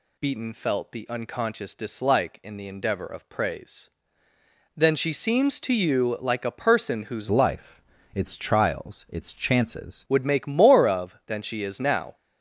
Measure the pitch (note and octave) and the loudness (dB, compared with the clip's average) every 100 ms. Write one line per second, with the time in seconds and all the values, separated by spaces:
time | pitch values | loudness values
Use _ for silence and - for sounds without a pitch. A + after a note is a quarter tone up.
0 | _ _ C#3+ A#2+ A2+ A2 A#2+ G2+ - A#2 | _ _ -4 -4 -6 -6 -2 -2 -4 -12
1 | - A#2 A2+ - A2+ - G2 - G#2+ - | -8 -10 -8 -4 -6 -4 -8 -6 -6 -2
2 | C3 B2 F2 - G#2 G#2 G2 G2 A2+ F#2+ | 2 2 2 -10 -14 -12 -10 -6 -4 -4
3 | F2 E2+ _ - G#2 - - - - _ | -6 -12 _ -4 -4 -4 -12 -14 -16 _
4 | _ _ _ _ _ _ _ - D#3+ D#3 | _ _ _ _ _ _ _ 2 2 4
5 | E3 D#3 - A#3+ C#4 - - A#3+ F3 C3 | 0 0 2 2 2 0 0 2 4 4
6 | B2 A#2 B2+ B2 A#2+ - - A3+ - A2+ | 2 0 -2 -2 -2 -2 2 4 2 -4
7 | G#2+ A2+ G#2 A2 A#2 - - - _ _ | -4 -8 0 4 4 0 -14 -20 _ _
8 | _ G2 - - - G#2+ G2 C#2+ - - | _ -6 -4 -4 0 2 2 0 -10 -14
9 | - E2 - - - B2 A2 - - - | -10 -6 -6 -6 0 0 0 -4 -10 -14
10 | - C3+ C3 C#3+ - C#3+ A3+ B3+ A#2 F#2 | 0 0 2 -2 -2 6 8 8 6 0
11 | F2+ - - G#2+ G#2 A2 G2 G2 C3+ G#2+ | -4 -14 -8 -6 -4 -4 -4 -2 -2 -2
12 | - _ _ _ | -4 _ _ _